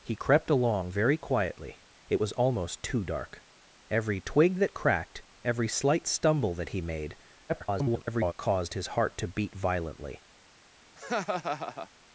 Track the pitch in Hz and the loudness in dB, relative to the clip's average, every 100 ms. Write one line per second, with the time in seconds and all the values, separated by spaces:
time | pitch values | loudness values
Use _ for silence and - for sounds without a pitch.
0 | - 110 - 151 - 135 123 104 90 98 | -6 -4 4 4 6 4 4 2 0 2
1 | 113 156 - 123 90 - 76 - - - | 2 2 0 0 0 -4 -12 -14 -20 -20
2 | - 92 104 - 127 117 85 - - 120 | -2 0 0 2 2 2 -4 -6 -4 -2
3 | 87 76 - - - - - - - 107 | -2 -6 -8 -14 -20 -20 -20 -20 -2 -2
4 | 107 98 - 147 170 185 196 - 143 87 | 0 -4 0 4 4 4 -2 0 0 0
5 | 82 - - - 123 117 113 - 139 165 | -4 -14 -18 -6 -2 0 0 0 2 0
6 | - - 160 156 110 85 85 98 82 80 | -2 0 2 2 0 -2 -4 -4 -4 -4
7 | 76 - - - - - - 98 131 117 | -6 -10 -20 -20 -8 -6 -4 0 0 0
8 | - 117 90 - - 95 87 98 - - | -2 0 -2 0 0 0 0 -4 -4 0
9 | 107 - 98 95 104 95 95 90 80 - | -2 -2 -4 -2 -4 -2 -2 0 -4 -8
10 | 73 - - - - - - - - - | -12 -12 -18 -20 -20 -20 -20 -20 -20 -18
11 | - 233 185 180 156 147 165 - 80 - | -4 -4 -2 -4 -2 -4 -6 -8 -14 -16
12 | - | -20